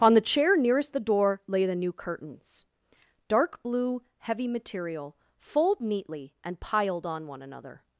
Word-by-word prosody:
On 225 0 +10
the 220 - +9
chair 295 - +5
nearest 280 +2 +3
the 275 - 0
door 200 -3 +2
lay 190 -1 +2
the 185 - -1
new 180 0 -2
curtains, 165 -5 -8 0.6
dark 235 +10 +2
blue, 245 +1 -2 0.2
heavy 235 +2 -4
material, 170 -11 -6 0.2
fold 355 +7 +2
neatly 160 - -5
and 175 -1 -8
piled 195 -5 -1
on 160 -1 -6
one 135 -2 -12
another. 135 0 -15
200 Hz, 160 wpm, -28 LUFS, 170-245 Hz, 0.6 s, On